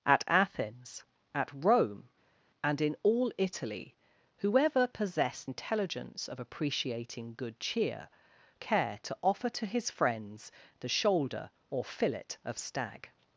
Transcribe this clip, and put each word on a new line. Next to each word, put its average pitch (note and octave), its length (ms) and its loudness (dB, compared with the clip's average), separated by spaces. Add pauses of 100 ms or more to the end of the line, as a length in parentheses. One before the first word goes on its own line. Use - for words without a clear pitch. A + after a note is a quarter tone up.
At C#3+ 220 6
Athens, B2 760 -2 (320)
at C#3 180 -2
Rome, C#3 560 2 (520)
and D3 200 0
in D3+ 220 2
all A#3 340 4
Italy, A2+ 580 -4 (440)
whoever B3+ 460 4
possessed F3+ 640 -2
intelligence D3 840 -4
of B2+ 140 -8
appreciating A#2+ 960 -4
good A#2 240 -8
cheer, D3+ 480 -2 (520)
care B2 420 0
to - 200 -6
offer F#3 260 2
to - 180 -4
his A3+ 240 -2
friends A2 640 -2 (260)
the B2+ 100 -8
shoulder G#2 600 2 (180)
or B2+ 140 -2
fillet - 640 -2
of A#2 140 -6
stag. - 520 -8 (260)